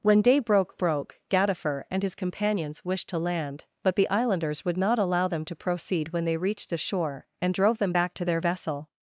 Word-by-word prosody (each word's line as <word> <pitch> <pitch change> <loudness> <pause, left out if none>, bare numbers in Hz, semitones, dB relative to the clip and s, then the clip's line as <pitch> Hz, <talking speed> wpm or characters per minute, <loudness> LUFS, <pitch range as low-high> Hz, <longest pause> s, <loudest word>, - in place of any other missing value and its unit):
When 210 0 +6
day 255 +5 +7
broke 205 -7 +2
broke 155 -6 -1
Gadifer 185 -7 +1
and 190 +1 0
his 195 -2 -2
companions 185 -5 -2
wished 185 +1 -2
to 170 - -1
land; 160 -4 -3 0.2
but 190 -2 +3
the 195 - +3
islanders 190 -9 0
would 175 -1 0
not 200 +6 +2
allow 180 -3 +2
them 165 -4 -3
to 170 - -7
proceed 175 -2 -2
when 170 -1 -1
they 165 -1 +1
reached 195 +5 -2
the 170 - 0
shore, 160 -5 -2
and 180 +1 +1
drove 205 +5 +3
them 200 -5 0
back 175 0 +1
to 175 - -4
their 165 -1 +1
vessel. 165 -4 -2
180 Hz, 210 wpm, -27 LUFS, 165-195 Hz, 0.2 s, day